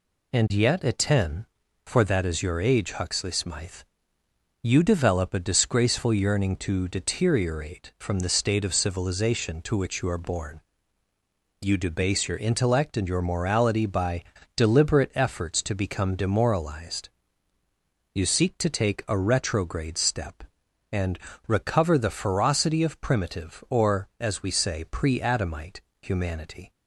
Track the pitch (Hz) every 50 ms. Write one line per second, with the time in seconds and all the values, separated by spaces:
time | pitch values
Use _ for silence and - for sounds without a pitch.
0 | _ _ _ _ _ _ - 123 110 104 101 101 107 123 165 190 - 123 - -
1 | - - 151 131 95 78 73 90 110 _ _ _ _ _ _ _ _ - - 127
2 | 110 98 98 95 92 90 85 - - 90 85 85 90 123 135 113 92 - - -
3 | 90 - - - - 92 - - - 87 80 78 82 87 - - - _ _ _
4 | _ _ _ _ _ _ _ _ _ _ _ _ - 117 123 151 175 196 220 165
5 | 135 110 92 90 - - - 98 87 - 92 - - - - 120 120 120 - -
6 | - 120 110 101 98 101 104 101 98 95 92 - - - 98 95 92 87 - 95
7 | - - - - 180 180 160 113 90 82 80 76 76 78 92 - - - _ _
8 | - - 104 92 90 90 - - - 104 101 104 101 98 - - - 104 90 92
9 | 90 92 90 92 110 113 120 - - - 82 82 - - 117 101 92 87 - -
10 | - 90 87 85 87 - 87 85 78 76 80 78 _ _ _ _ _ _ _ _
11 | _ _ _ _ _ _ _ _ _ _ _ _ - 98 101 92 95 90 80 92
12 | 92 95 101 - - - 87 - 107 113 117 - 127 123 120 131 - - - 117
13 | 98 87 90 90 90 85 87 87 87 92 104 113 120 117 107 110 110 104 95 92
14 | 90 87 87 87 - - _ - - _ _ - 120 107 113 143 156 147 151 143
15 | 135 - _ 135 131 117 - - 87 80 - - - - 104 95 101 - - -
16 | 98 95 92 87 98 95 98 107 120 120 107 87 78 73 76 78 82 87 - -
17 | - - _ _ _ _ _ _ _ _ _ _ _ _ _ _ _ _ _ _
18 | _ _ _ 98 92 - - - 165 190 - _ - 165 - - 117 104 98 -
19 | - - 110 95 92 104 123 131 - - - 107 92 82 - 104 78 80 82 -
20 | - - - - - - - _ - - _ _ _ _ _ _ _ _ - 104
21 | 95 92 90 - - - - - _ - 113 95 - - - 156 165 170 170 139
22 | 107 95 - - - 107 92 98 110 135 143 - - 165 156 160 165 156 - _
23 | - - 139 107 87 - - 87 80 80 - - - _ 131 120 110 104 101 95
24 | 101 _ _ _ 120 110 98 - - 95 - - - 101 80 80 80 _ - -
25 | - 143 127 - - 117 123 117 98 85 78 76 76 87 - - _ _ _ _
26 | - - 98 90 90 87 82 80 80 - - - 92 - _ _ _